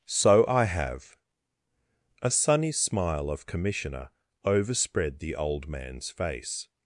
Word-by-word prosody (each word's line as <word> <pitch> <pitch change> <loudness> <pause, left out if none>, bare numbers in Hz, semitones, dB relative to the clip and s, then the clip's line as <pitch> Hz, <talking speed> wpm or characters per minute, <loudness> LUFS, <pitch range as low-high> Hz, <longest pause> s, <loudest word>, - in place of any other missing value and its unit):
"So 100 +3 +7
I 125 -2 +4
have!" 75 - -5 1.1
A 125 - +1
sunny 150 +4 +4
smile 80 - 0
of 75 - -7
commissioner 75 -8 -5 0.3
overspread 100 - 0
the 80 +1 -7
old 75 -1 -4
man's 65 -4 -9
face. - - -6
80 Hz, 115 wpm, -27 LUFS, 70-105 Hz, 1.1 s, So